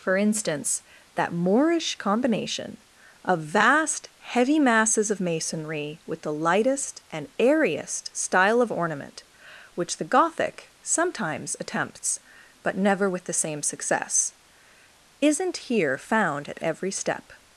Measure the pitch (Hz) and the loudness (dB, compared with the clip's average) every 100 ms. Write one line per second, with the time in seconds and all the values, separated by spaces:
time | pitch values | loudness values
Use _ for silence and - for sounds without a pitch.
0 | - 190 214 214 - 147 - - - - | 2 2 2 2 -2 -4 -2 -4 -6 -20
1 | - - 160 170 180 220 320 339 - - | -8 -4 -2 0 2 4 4 2 -2 -4
2 | 202 214 262 208 - - - - _ _ | -2 0 2 0 -2 -8 -10 -14 _ _
3 | - - - 175 151 202 220 294 311 - | -20 -8 0 0 2 4 4 4 2 -6
4 | - _ - 247 254 311 262 226 220 - | -10 _ -4 0 4 4 6 4 4 2
5 | 208 196 180 165 - 170 156 156 147 156 | 0 0 -2 -2 -4 -6 -6 -6 -8 -10
6 | - 160 - 151 165 190 240 277 - - | -10 -8 -6 -2 2 4 2 0 -6 -12
7 | _ 160 143 - 233 311 247 143 - - | _ -10 -10 0 2 4 2 -2 -6 -10
8 | - - - 185 196 233 233 170 170 147 | -8 -8 0 4 4 4 0 0 -4 -4
9 | - - - - - - - - 175 - | -10 -16 -20 -20 -20 -20 -12 -6 -6 -6
10 | 160 254 320 - - - - _ - - | 2 4 4 0 -4 -6 -20 _ -4 0
11 | 349 - 170 135 147 - - 185 135 - | 0 -2 -6 -6 -8 -8 -6 -4 -4 -4
12 | - - - - - _ 170 190 202 190 | -6 -6 -10 -20 -20 _ -4 2 2 4
13 | 196 180 - 165 165 147 - - - 165 | 0 -2 -4 -4 -4 -4 -6 -6 -2 -2
14 | - - - - _ - - - - _ | 0 -2 -2 -8 _ -20 -20 -20 -20 _
15 | _ _ 294 294 370 - - 233 151 131 | _ _ 2 2 -2 -4 -2 0 2 -2
16 | - - 180 143 143 - 165 156 185 - | 0 2 2 -2 -8 -6 -4 -4 -6 -4
17 | - - - - _ | -4 -6 -8 -20 _